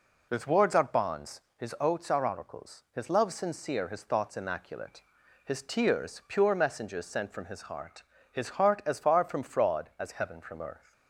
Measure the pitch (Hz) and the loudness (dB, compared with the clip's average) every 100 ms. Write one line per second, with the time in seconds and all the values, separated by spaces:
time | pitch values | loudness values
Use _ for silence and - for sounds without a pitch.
0 | _ _ _ 120 - 170 202 175 139 120 | _ _ _ -6 2 4 6 4 4 2
1 | 98 78 73 - _ _ 120 - 147 170 | 0 -4 -10 -18 _ _ -10 -2 -2 -2
2 | - 147 127 92 - - - - _ - | 0 0 0 -4 -10 -16 -16 -20 _ -8
3 | 117 185 214 - 180 151 - 123 90 104 | 2 2 2 0 -6 -4 -2 -2 -2 -8
4 | - 113 104 110 95 90 - 60 - - | 0 0 0 -6 -6 -6 -8 -12 -12 -16
5 | _ _ _ _ - 135 - - 226 90 | _ _ _ _ -6 -6 -4 2 4 2
6 | 78 - _ 202 202 190 147 - 104 95 | -2 -12 _ 2 4 4 2 0 -6 -6
7 | - 120 101 - 85 95 - 78 78 - | -4 -6 -6 -8 -10 -12 -10 -10 -12 -16
8 | _ _ _ - 120 - 196 202 - 139 | _ _ _ -8 -6 4 4 4 -2 0
9 | 151 165 170 156 127 - 101 78 80 - | 4 4 2 -4 -2 2 2 2 -6 -10
10 | 95 - 95 85 82 80 78 - _ _ | -10 -6 -6 -6 -14 -10 -10 -12 _ _